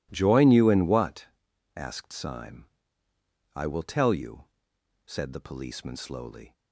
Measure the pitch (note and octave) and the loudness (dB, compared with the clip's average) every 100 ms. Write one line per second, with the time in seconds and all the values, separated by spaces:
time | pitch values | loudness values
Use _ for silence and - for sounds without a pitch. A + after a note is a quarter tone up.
0 | _ F#2+ F#2+ A#2+ C#3+ A#2+ A2 G2 F2 A2 | _ 0 4 6 8 8 6 4 4 2
1 | F#2 - - _ _ _ _ - C2+ - | 0 -10 -20 _ _ _ _ -14 -14 -14
2 | _ - D#2 B1 A1+ A#1+ _ _ _ _ | _ -12 -12 -12 -14 -20 _ _ _ _
3 | _ _ _ _ _ C#2+ D2+ D#2 D#2+ D3+ | _ _ _ _ _ -8 -6 -6 -6 -2
4 | B2+ F2 A#1 A1 - _ _ _ _ _ | 0 0 -6 -16 -20 _ _ _ _ _
5 | _ - C#2 C#2 - C2+ C2 - B1+ B1 | _ -10 -8 -10 -14 -12 -12 -12 -14 -14
6 | - C2 A#1+ A1+ A1 _ _ | -12 -12 -14 -18 -20 _ _